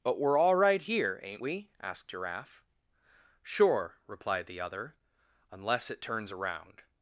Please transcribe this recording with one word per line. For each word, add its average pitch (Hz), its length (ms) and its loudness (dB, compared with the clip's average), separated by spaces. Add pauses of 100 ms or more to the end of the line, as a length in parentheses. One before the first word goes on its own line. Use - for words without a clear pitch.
"But 120 160 0
we're 143 180 4
all 180 180 6
right 196 260 4
here, 151 400 -2
ain't 101 220 -12
we?" 175 300 -6 (100)
asked - 260 -10
Giraffe. 92 560 -10 (800)
"Sure," 127 540 4 (100)
replied 95 400 -4
the 90 140 -12
other, 95 360 -8 (540)
"unless 104 400 -2
it - 120 -10
turns 107 300 -6
around." 92 520 -8 (180)